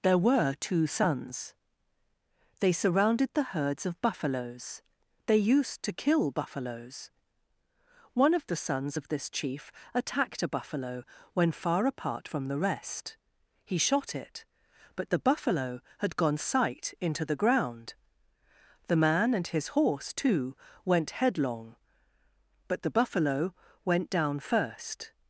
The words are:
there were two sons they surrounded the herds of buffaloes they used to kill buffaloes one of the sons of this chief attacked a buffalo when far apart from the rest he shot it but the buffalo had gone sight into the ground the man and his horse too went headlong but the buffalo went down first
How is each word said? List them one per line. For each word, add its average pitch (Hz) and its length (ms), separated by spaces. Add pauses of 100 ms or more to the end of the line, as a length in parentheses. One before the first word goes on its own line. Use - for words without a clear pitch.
there 185 140
were 180 420
two 165 280
sons - 640 (1040)
they 190 120
surrounded 208 640
the 277 180
herds 143 320
of 175 160
buffaloes 127 800 (460)
they 220 100
used 240 460
to - 100
kill 277 380
buffaloes 123 800 (1040)
one 277 180
of 339 140
the 175 80
sons 139 420
of 151 140
this 147 200
chief - 440 (200)
attacked - 480
a 165 60
buffalo 127 560 (300)
when 170 180
far 175 340
apart 147 440
from 139 180
the 139 140
rest - 580 (480)
he 180 140
shot - 360
it - 300 (500)
but - 140
the 170 100
buffalo 135 600 (240)
had 175 100
gone 151 220
sight - 640
into 160 240
the 147 160
ground 139 540 (960)
the 175 80
man 165 360
and 180 140
his - 300
horse 208 340
too 139 460 (260)
went 175 400
headlong 123 540 (880)
but 180 140
the 147 100
buffalo 165 640 (300)
went 175 240
down 147 320
first - 720 (160)